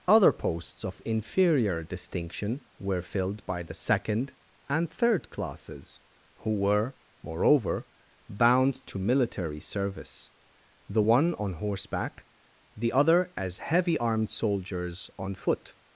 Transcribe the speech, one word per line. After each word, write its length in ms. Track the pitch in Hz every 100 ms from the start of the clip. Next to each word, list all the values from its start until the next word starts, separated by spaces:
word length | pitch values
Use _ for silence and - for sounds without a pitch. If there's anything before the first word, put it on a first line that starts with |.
| -
Other 240 | 220 185
posts 520 | - 101 85 - -
of 180 | 98 -
inferior 760 | - 110 - - 180 147 107 82
distinction 760 | 82 92 - 95 85 - 104 139 - _
were 220 | 98 92
filled 440 | 87 98 92 107
by 180 | - 90
the 100 | 87
second 600 | - - 104 - 107 139 - _ _ -
and 220 | 151 170
third 400 | - 240 185 -
classes, 720 | - 82 69 - 73 85 - _ _ _ _
who 180 | 110 107
were, 380 | 98 104 110 - _ _
moreover, 640 | 85 82 107 143 98 95 - _ _ _ -
bound 580 | 104 117 127 135 131 -
to 100 | 101
military 600 | 95 139 123 - 85 76
service 720 | - 104 98 92 76 - - _ _ _ _ _ -
the 80 | 104
one 340 | 104 123 170 -
on 180 | 104
horseback, 720 | 82 104 98 - 90 120 - - _ _ _ _ 107
the 160 | 113
other 400 | 127 147 175 180 -
as 220 | 95 -
heavy 400 | - 170 175
armed 340 | 160 117 113 110
soldiers 800 | - 107 101 90 90 90 87 - -
on 160 | 95
foot. 400 | 98 - - - - _